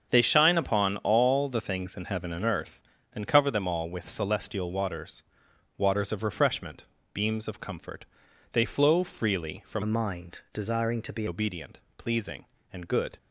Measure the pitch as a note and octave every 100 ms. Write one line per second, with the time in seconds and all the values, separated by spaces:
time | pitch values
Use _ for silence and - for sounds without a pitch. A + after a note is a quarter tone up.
0 | _ B2+ - D3+ D#3+ F3 C3+ G#2+ G2 G2+
1 | - A2+ B2 C3+ C#3+ A#2+ - F#2 F#2 -
2 | - F#2+ F2 E2+ A2 F2+ - - _ _
3 | _ A2 G#2 D3 C#3 A2+ F#2 E2+ E2+ F2
4 | - - G2+ G#2 - G2 F2+ F#2 G2 D#2+
5 | D2 - _ _ _ _ _ - G2 G2
6 | G2+ G2+ G#2+ - C#3 - E2 - - _
7 | _ - G#2+ A2 G#2+ - - E2+ - E2
8 | - _ _ _ _ A#2 A2+ - C#3+ E3+
9 | F3+ - A2 F#2+ D#2+ F2 - A2 G#2+ A2+
10 | A2 F2 E2+ - _ - G2+ A#2 A2+ A#2
11 | - A2 G#2 F2 G#2+ F2+ C#2+ - _ -
12 | - A#2 F#2+ C#2+ - _ _ F#2 F2 B2
13 | D#2 - _